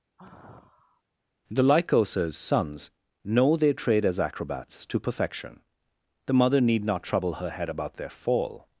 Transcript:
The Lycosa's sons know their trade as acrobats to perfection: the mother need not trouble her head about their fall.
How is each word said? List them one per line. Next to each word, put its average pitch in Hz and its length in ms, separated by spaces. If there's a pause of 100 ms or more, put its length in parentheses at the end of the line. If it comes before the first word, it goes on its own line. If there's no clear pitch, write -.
(1500)
The 127 140
Lycosa's 120 760
sons 80 540 (340)
know 127 320
their 151 160
trade 107 320
as 92 140
acrobats 73 680
to - 120
perfection: - 640 (680)
the 131 80
mother 127 260
need 113 240
not 98 200
trouble 87 300
her 87 160
head 85 180
about 78 260
their 73 160
fall. 107 560 (140)